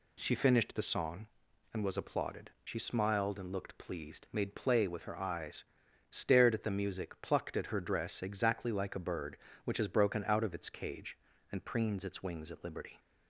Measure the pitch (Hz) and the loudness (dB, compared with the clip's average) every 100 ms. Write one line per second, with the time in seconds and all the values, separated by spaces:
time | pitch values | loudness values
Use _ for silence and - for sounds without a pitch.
0 | _ - - 123 127 120 104 - - 95 | _ -10 -2 4 6 6 2 -2 0 0
1 | 80 90 107 _ _ _ _ 110 101 95 | -2 -6 -12 _ _ _ _ -2 0 -2
2 | - - 80 - - _ - 113 - 117 | -2 -2 -2 -6 -16 _ -8 -4 -2 0
3 | 107 104 101 98 92 92 - - - 90 | 2 2 0 -2 -4 -4 -6 -16 -8 -6
4 | 76 - - 110 98 - - 120 98 87 | -6 -12 -6 -2 -2 -2 2 4 2 -2
5 | - 87 95 85 78 - - _ _ _ | -6 -4 -4 -4 -6 -10 -16 _ _ _
6 | _ - - 127 123 110 110 98 101 92 | _ -4 6 8 8 6 0 0 0 -2
7 | 85 - - 143 - 107 90 104 90 92 | -8 -10 0 0 2 -4 -2 -4 0 -2
8 | 85 - 95 98 113 117 120 104 98 98 | -2 -4 -6 2 2 2 -2 0 -2 -4
9 | 87 82 71 - - - - 113 101 110 | -4 -4 -4 -10 -20 -8 -4 -2 2 4
10 | 104 107 101 107 107 - - - 87 73 | 4 4 2 2 2 -4 -8 -6 -6 -6
11 | - - _ _ _ 95 - 117 110 101 | -12 -16 _ _ _ -6 -2 -2 0 0
12 | 92 - 92 82 78 82 87 80 - - | -4 -6 -6 -6 -8 -8 -8 -8 -10 -18
13 | _ _ | _ _